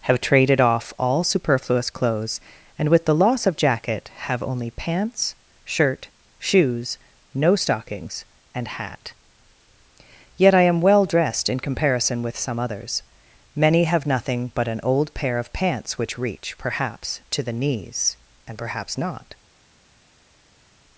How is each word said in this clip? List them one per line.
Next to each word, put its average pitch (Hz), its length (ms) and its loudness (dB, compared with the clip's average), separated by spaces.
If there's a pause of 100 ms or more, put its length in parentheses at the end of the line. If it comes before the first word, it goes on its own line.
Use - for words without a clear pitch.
Have 127 140 2
traded 131 400 4
off 117 380 2
all 135 260 0
superfluous 127 680 0
clothes, 110 480 -2 (400)
and 151 100 0
with 160 160 4
the 156 100 4
loss 220 300 4
of 175 100 2
jacket 117 540 0 (120)
have 123 200 -4
only 120 300 -4
pants, - 640 -4 (280)
shirt, - 460 0 (300)
shoes, 123 580 2 (380)
(no 156 200 4
stockings,) 110 720 -6 (300)
and 120 120 -6
hat; - 460 -12 (1200)
yet 190 180 6
I 180 80 6
am 175 180 4
well 202 240 6
dressed 165 440 0
in 123 100 -2
comparison 127 640 -2
with 117 120 -6
some 117 220 -6
others, 117 460 -6 (520)
many 156 280 4
have 160 240 0
nothing 123 480 -2
but 117 120 0
an 113 140 -4
old 135 320 0
pair 123 240 -2
of 120 160 -6
pants - 460 -4
which 117 180 -4
reach, - 400 -6
perhaps, - 720 -6
to - 140 -4
the 117 100 -4
knees, 117 640 -4 (300)
and 113 100 -14
perhaps 113 400 -8
not. 151 380 -8 (1600)